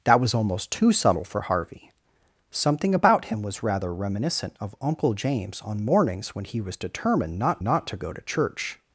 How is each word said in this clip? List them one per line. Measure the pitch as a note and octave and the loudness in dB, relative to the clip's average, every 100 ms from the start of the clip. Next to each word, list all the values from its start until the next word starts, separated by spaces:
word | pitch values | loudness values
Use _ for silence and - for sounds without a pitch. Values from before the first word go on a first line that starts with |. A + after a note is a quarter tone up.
That | - A#2+ | 6 6
was | B2 | 6
almost | A#2 G#2+ F#2 - | 2 0 -2 -6
too | - A#3 | 2 4
subtle | G#3 A2 F2 | 6 4 4
for | - G#2 | -2 -8
Harvey. | - F2+ E2 - - _ _ _ _ _ _ | 0 -2 -2 -14 -20 _ _ _ _ _ _
Something | - D3 D3 G3 | -2 0 2 2
about | F#3 G3 F3+ - | 4 6 4 2
him | A2 | -4
was | G#2 - | -4 -2
rather | A2 G2 F#2 | -2 0 -2
reminiscent | F2 G2 G2+ D3 - G2+ _ | -4 -4 -2 -4 -4 -8 _
of | G#2 - | -12 -4
Uncle | C#3 D#3 C#3 | -4 0 0
James | G2+ C3+ C3 G2 - | 0 -2 -2 -6 -10
on | G#2+ G#2 | -8 -4
mornings | G#2+ F#3+ D3+ F#2+ - | 2 2 2 -2 -8
when | - G2+ | -10 -6
he | A#2 | -6
was | F#2+ - | -6 -6
determined | F2+ - A3+ G#3 E2 F2 | -8 -4 0 0 0 -2
not | C3 G3 | -2 0
not | G2+ D#3 - | 0 -2 -2
to | G2 | -8
go | E2 | -8
to | - | -10
church. | - - C3+ - - - _ | -6 -2 -2 -4 -10 -12 _